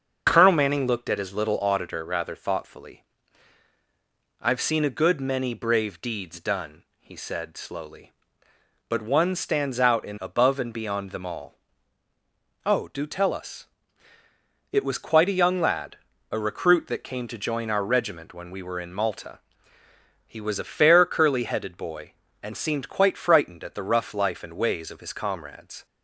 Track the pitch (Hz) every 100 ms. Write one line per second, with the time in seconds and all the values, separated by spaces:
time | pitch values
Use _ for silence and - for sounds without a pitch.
0 | _ _ - 165 190 165 139 143 127 120
1 | - 101 95 101 107 104 101 98 90 85
2 | 82 90 85 82 - 95 - - 71 71
3 | _ _ _ _ _ _ _ _ _ _
4 | _ _ _ _ 117 123 - 156 147 120
5 | 160 156 135 131 127 117 117 113 107 -
6 | 120 107 87 - - 98 78 80 _ _
7 | _ 87 - 87 82 - - 87 78 78
8 | - _ _ _ _ _ _ _ _ 113
9 | 110 143 180 180 - 151 139 120 127 117
10 | 104 104 95 - 127 135 120 113 107 101
11 | 98 95 92 80 71 _ _ _ _ _
12 | _ _ _ _ _ _ 202 180 87 -
13 | 151 - 196 101 - - - _ _ _
14 | _ - _ _ _ _ _ 139 135 127
15 | - 156 180 185 180 185 147 80 76 -
16 | _ _ _ 110 107 - 175 175 - 120
17 | - 127 120 110 120 117 113 107 101 123
18 | 110 82 82 87 87 95 90 90 87 95
19 | 110 - - - _ _ _ _ _ _
20 | _ _ _ 110 104 98 - - 151 175
21 | 175 - 156 131 113 117 98 90 87 78
22 | 78 _ _ _ 104 107 - 147 123 -
23 | 196 - - 160 - 85 87 - 98 113
24 | - 104 98 90 85 85 113 90 82 82
25 | 85 - 104 92 73 - 87 - - _